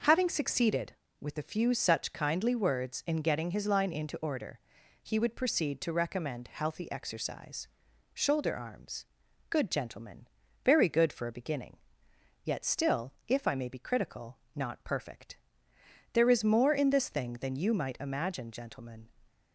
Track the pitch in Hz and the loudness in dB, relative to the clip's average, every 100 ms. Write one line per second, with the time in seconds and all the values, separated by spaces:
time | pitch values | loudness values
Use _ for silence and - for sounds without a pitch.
0 | - 330 359 - 247 - 233 135 107 - | 6 6 4 0 -2 2 2 2 -4 -12
1 | _ _ 147 - - 214 240 247 - 156 | _ _ -6 -6 -6 0 2 2 4 2
2 | - - 147 170 226 240 196 127 131 - | 0 -2 0 2 0 2 2 0 -2 -6
3 | - 160 151 151 170 202 208 196 196 156 | -2 0 2 0 0 -2 2 2 2 -2
4 | 151 - 156 131 104 - _ _ - _ | -6 -4 -4 -4 -8 -14 _ _ -20 _
5 | - 220 220 - 240 - 151 139 - 160 | -2 0 0 0 -2 0 -2 -2 -2 -2
6 | 170 185 156 120 123 - 156 - - - | -2 -2 -4 -6 -10 -4 -4 -4 -8 -8
7 | - 113 - - - - - _ _ _ | -8 -8 -8 -10 -12 -12 -14 _ _ _
8 | _ - - 302 208 113 117 62 - - | _ -4 0 2 0 -4 -8 -12 -14 -14
9 | - _ _ _ _ 320 214 151 120 - | -14 _ _ _ _ 0 2 -2 -4 -8
10 | 113 73 - _ _ _ - 311 185 165 | -12 -14 -18 _ _ _ 4 6 6 4
11 | 165 - 120 123 - 147 87 - _ _ | 2 2 -6 -6 -6 -6 -6 -18 _ _
12 | _ _ _ _ - 139 - - 320 123 | _ _ _ _ -4 -4 -2 0 2 0
13 | 127 _ _ 277 185 135 127 127 - 247 | -4 _ _ 0 0 -2 -4 -8 -2 0
14 | 185 120 117 - _ 143 127 - - 135 | 0 -6 -14 -16 _ -6 -6 -6 -4 -4
15 | - - - - _ _ _ _ - - | -4 -18 -18 -20 _ _ _ _ -20 -20
16 | _ 233 240 240 214 220 269 294 277 277 | _ 2 6 6 6 4 4 4 4 2
17 | - 143 123 120 135 131 190 214 135 - | 0 -4 -4 -4 -4 -2 0 0 -2 -4
18 | 139 139 175 175 117 113 117 - 117 113 | -6 -4 -4 -6 -10 -10 -12 -12 -14 -14
19 | 113 _ - _ _ | -18 _ -20 _ _